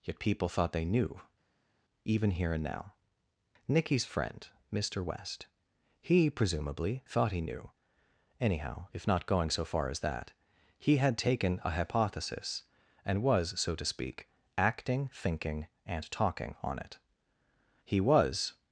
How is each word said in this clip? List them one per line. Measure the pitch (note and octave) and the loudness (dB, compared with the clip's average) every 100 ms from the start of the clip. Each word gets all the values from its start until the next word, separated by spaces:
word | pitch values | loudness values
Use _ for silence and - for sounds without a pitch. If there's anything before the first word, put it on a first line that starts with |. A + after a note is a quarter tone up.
Yet | - - | -8 -2
people | G#2+ G2+ F2+ | 0 2 0
thought | - E2+ | 2 0
they | E2 | 0
knew, | E2 A2+ A2 - - _ _ _ _ _ _ _ - | 0 2 0 -4 -18 _ _ _ _ _ _ _ -2
even | A2 G#2+ | 2 2
here | E2+ E2+ | 2 0
and | D#2+ | 0
now. | D2+ - - _ _ _ _ _ _ _ - | -2 -6 -10 _ _ _ _ _ _ _ 0
Nicky's | D3+ D#3 C3 - | 0 2 0 0
friend, | - A#1+ - - _ _ | -2 -4 -6 -18 _ _
Mister | G#2 - G2+ | -4 -2 -4
West; | F2 - G2 - - _ _ _ _ _ | -4 -6 -8 -14 -16 _ _ _ _ _
he, | - F3 D#3 | 2 4 4
presumably, | - G2+ D2+ D2 C#2 E2+ C3 _ | 2 0 2 -2 -2 -2 -4 _
thought | A#2+ A#2 | 0 0
he | F2+ | 0
knew; | E2 A#1+ - _ _ _ _ _ _ _ | -4 -6 -12 _ _ _ _ _ _ _
anyhow, | A#2 D#2+ C#2 E2+ F2+ | 0 2 -2 -8 -8
if | - - | -4 2
not | F2+ - | 2 4
going | F#2+ E2 | 2 2
so | - D#2+ | 0 0
far | E2 C2+ | 0 0
as | C#2 | -2
that, | D#2+ B1 - _ _ _ _ _ | -4 -4 -10 _ _ _ _ _
he | - D3 | 2 4
had | C#3 A#2 | 4 2
taken | B2 B2 F#2 F2+ F2+ | 0 2 2 0 -2
a | |
hypothesis | E2+ E2 A#2 G#2 - - - - - _ _ _ _ | -2 0 2 0 -2 -8 -8 -8 -10 _ _ _ _
and | - G2 | -2 0
was, | C3 G#2+ E2+ F#2+ | 4 2 2 -2
so | - D#2+ | -2 -2
to | |
speak, | - - C2 - - _ _ - | -4 -4 -8 -8 -20 _ _ 2
acting, | G2+ - - B2+ C#3 | 2 2 -2 -2 -2
thinking, | - F#2+ D#2+ D#2 D2+ D#2 _ - | -4 -2 -2 -2 -4 -8 _ -8
and | E2 - | -6 -6
talking | - G2+ - A#1 - | 0 0 0 -8 -6
on | - C2+ | -6 -6
it. | - - _ _ _ _ _ _ _ _ | -10 -18 _ _ _ _ _ _ _ _
He | - G2 | 0 2
was | G#2 D3+ C#2+ - - - _ | 6 6 4 0 -6 -10 _